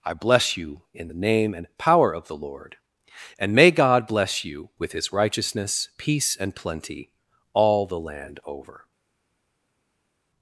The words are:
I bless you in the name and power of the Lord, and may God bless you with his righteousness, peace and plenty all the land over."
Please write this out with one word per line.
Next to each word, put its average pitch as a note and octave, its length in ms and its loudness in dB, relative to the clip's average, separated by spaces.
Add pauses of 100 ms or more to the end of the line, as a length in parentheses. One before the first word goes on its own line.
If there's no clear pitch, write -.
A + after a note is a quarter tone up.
I E2 100 -6
bless A#2 440 2
you D#2 240 -10 (120)
in - 160 -12
the D#2+ 60 -12
name G#2+ 400 0
and E2+ 140 -12 (100)
power D#3+ 360 4
of E2 140 -10
the D#2 100 -8
Lord, C#2+ 400 -12 (600)
and G2+ 160 -2
may D#3 160 10
God B2+ 380 4
bless G#2 380 0
you D2+ 320 -12
with E2 160 -6
his - 180 -6
righteousness, G#2 880 -2
peace - 400 -2
and G3 180 -6
plenty - 560 -10 (400)
all G#2 340 2
the F2+ 140 -6
land C#2+ 460 -12
over." C#2+ 400 -16 (1600)